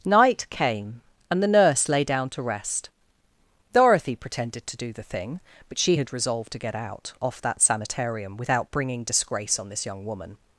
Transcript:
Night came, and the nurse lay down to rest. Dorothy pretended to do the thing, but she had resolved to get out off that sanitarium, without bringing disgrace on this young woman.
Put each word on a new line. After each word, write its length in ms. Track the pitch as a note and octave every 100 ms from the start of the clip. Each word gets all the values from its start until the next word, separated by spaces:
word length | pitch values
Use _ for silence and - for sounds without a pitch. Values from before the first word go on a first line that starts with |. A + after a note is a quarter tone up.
Night 440 | F#3 G#3 B3+ A3+ -
came, 520 | - C#3+ G#2+ G#2 A#2 _ _ _
and 120 | F3+
the 60 | G3+
nurse 400 | G#3 F#3 C#3 -
lay 160 | C#3+
down 260 | C#3+ C3+ C3
to 120 | -
rest. 480 | A#2+ G#2 - - - _ _ _ _ _ _ _ _
Dorothy 440 | A#3+ B3+ F#3 -
pretended 520 | A#2 - - A#2 A2+ -
to 80 |
do 160 | - A#2+
the 120 | A2+
thing, 360 | - G2+ G2 E3+ _ - -
but 80 | -
she 200 | - E3
had 160 | C3+
resolved 400 | B2+ B2+ A#2 A2
to 40 | A2+
get 160 | A#2
out 400 | G#2+ A2+ G2+ - -
off 180 | B2+ -
that 200 | B2 -
sanitarium, 760 | - A2 G#2+ - A#2+ A2+ G2 G2+
without 360 | A#2+ B2 -
bringing 320 | D3 C3 B2
disgrace 560 | A#2 - - A2 G#2 -
on 100 | G2
this 160 | G#2 A2
young 180 | G2
woman. 340 | G#2 G2+ F2 G#2+ _